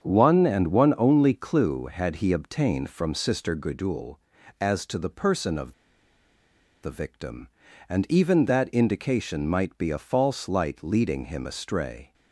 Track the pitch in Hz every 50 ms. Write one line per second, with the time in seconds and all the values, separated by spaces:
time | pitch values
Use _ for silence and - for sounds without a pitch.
0 | - 82 92 104 120 151 170 185 180 151 98 98 92 78 87 113 139 151 - -
1 | 117 131 147 147 143 139 123 _ - - - 160 117 80 67 65 64 65 76 87
2 | 90 87 78 80 98 95 90 80 73 _ - - 147 120 76 67 69 - - -
3 | 85 80 73 - - 131 110 - - 87 82 76 - 82 67 65 95 95 85 69
4 | 58 62 - _ _ _ _ _ _ - _ _ 98 101 101 92 - - - 90
5 | 80 90 - - - 196 185 - - 101 80 73 65 62 - _ _ _ _ _
6 | _ _ _ _ _ _ _ _ _ _ _ _ _ _ _ _ - 78 69 -
7 | 76 - _ _ - 67 60 60 53 - _ _ _ - - - - _ 87 95
8 | 98 - 165 185 180 160 185 165 131 104 127 131 131 - - 120 117 104 104 -
9 | - 139 131 113 - - 87 76 73 78 87 92 95 82 _ _ 82 82 73 71
10 | - - - 127 135 139 131 - - - 92 95 85 73 69 _ - 80 104 113
11 | 117 - 71 67 67 65 80 69 64 65 - - - - 107 87 71 64 57 58
12 | 64 _ _ _ _ _